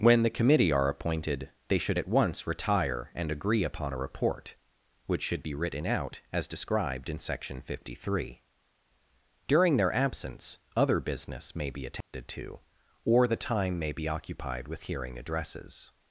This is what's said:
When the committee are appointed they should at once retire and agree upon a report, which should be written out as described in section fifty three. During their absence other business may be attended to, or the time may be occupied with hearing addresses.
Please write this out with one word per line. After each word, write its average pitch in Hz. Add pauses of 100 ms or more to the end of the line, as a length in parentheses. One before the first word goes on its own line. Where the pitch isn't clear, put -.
When 117
the 113
committee 120
are 69
appointed 76 (160)
they 95
should 87
at -
once 101
retire 80
and 80
agree 95
upon 71
a 65
report, - (520)
which 87
should 78
be 76
written 78
out 90 (100)
as 85
described 78
in 76
section 67
fifty 60
three. 90 (1040)
During 156
their 92
absence 107 (180)
other 120
business 69
may 73
be 67
attended -
to, 52 (480)
or 120
the 110
time 95
may 78
be 78
occupied 71
with 78
hearing 64
addresses. - (180)